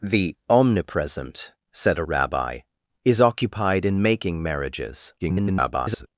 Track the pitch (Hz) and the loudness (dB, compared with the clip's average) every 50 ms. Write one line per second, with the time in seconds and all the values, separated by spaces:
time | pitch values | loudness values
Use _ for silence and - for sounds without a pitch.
0 | 101 98 113 104 92 82 - _ _ - 117 123 131 127 110 92 80 - - 85 | -2 0 0 2 2 0 -4 _ _ 4 6 6 6 6 2 0 0 -2 -4 -4
1 | 73 71 - - 65 65 - - - - _ _ _ _ _ - - 101 82 82 | -2 -2 -4 -4 -4 -10 -10 -12 -12 -12 _ _ _ _ _ 0 2 2 2 0
2 | 80 78 80 69 67 64 73 67 64 62 62 62 _ _ _ _ _ _ _ _ | -2 -2 0 0 0 0 -2 -4 -4 -4 -8 -12 _ _ _ _ _ _ _ _
3 | _ 127 120 107 123 117 - - 123 107 - 107 104 95 95 95 90 101 98 98 | _ 2 4 6 4 4 4 0 -6 -4 -4 -2 0 0 0 2 0 0 0 2
4 | 101 110 113 113 - 95 85 82 82 80 76 71 69 65 - - 64 57 60 - | 2 2 2 0 0 -4 -4 -2 -4 -4 -4 -4 -4 -6 -6 -8 -10 -8 -8 -8
5 | - - _ _ 87 78 87 95 101 101 95 92 65 64 - 65 64 - 110 - | -10 -10 _ _ -4 -2 0 0 0 0 0 0 0 0 -2 -4 -2 -2 -4 -6
6 | - _ _ | -8 _ _